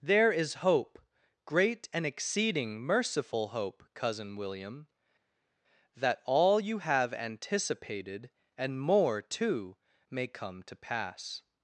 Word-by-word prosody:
"There 215 +7 +7
is 165 -1 -2
hope, 185 - +3 0.5
great 200 +8 +2
and 165 -2 0
exceeding 145 - 0
merciful 135 - 0
hope, 95 -2 -6
cousin 110 -4 -4
William, 100 +8 -9 1.1
that - - +1
all 180 +11 +6
you 220 +1 -3
have 135 -8 +2
anticipated, 110 - -4 0.3
and 130 0 -4
more 160 - +4
too, 105 - -3 0.3
may 125 -1 -3
come 95 -6 -11
to - - -16
pass. - - -6
130 Hz, 115 wpm, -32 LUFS, -, 1.1 s, There